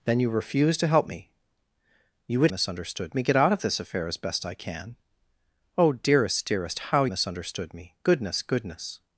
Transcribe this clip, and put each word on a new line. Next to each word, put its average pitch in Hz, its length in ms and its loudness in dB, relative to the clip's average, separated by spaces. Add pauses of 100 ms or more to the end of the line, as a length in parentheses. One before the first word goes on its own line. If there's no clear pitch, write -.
"Then 120 140 2
you 123 100 2
refuse 139 480 2
to 170 100 0
help 151 220 4
me? - 240 -14 (960)
You 120 120 0
would 156 120 6
misunderstood 90 680 -4
me 131 80 0
get 135 140 2
out 143 160 6
of 101 100 0
this - 180 -2
affair 87 280 -4
as 85 100 -6
best - 260 -6
I 92 100 -8
can?" 92 420 -10 (840)
"Oh, 165 160 6
dearest, 127 520 2
dearest, 90 340 -2
how 139 260 2
misunderstood 90 680 -6
me! 85 200 -16 (100)
Goodness, 131 380 2
goodness! - 580 -6 (180)